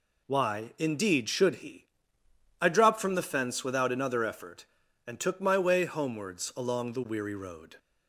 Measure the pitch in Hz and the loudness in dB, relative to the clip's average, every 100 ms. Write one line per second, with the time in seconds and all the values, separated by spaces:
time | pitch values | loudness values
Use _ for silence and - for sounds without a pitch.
0 | _ _ - 139 120 104 113 - 160 147 | _ _ -2 0 0 -2 -8 -4 -4 0
1 | 220 147 110 - 190 127 - - _ _ | 2 2 0 2 2 2 -14 -18 _ _
2 | _ _ _ _ _ _ 175 165 226 220 | _ _ _ _ _ _ 2 6 6 6
3 | 196 185 143 143 123 120 131 131 127 127 | -2 -2 -2 -2 -2 -4 -2 0 0 0
4 | 135 120 110 - 87 85 - _ _ _ | 0 0 -2 -4 -16 -18 -20 _ _ _
5 | - 120 185 185 190 196 180 180 165 156 | -16 -4 -4 0 2 2 4 2 0 -2
6 | 139 107 98 87 - - 123 123 120 120 | -4 -4 -8 -8 -10 -6 -4 -2 -4 -6
7 | 120 110 104 101 95 82 80 - _ _ | -4 -4 -4 -6 -10 -12 -18 -20 _ _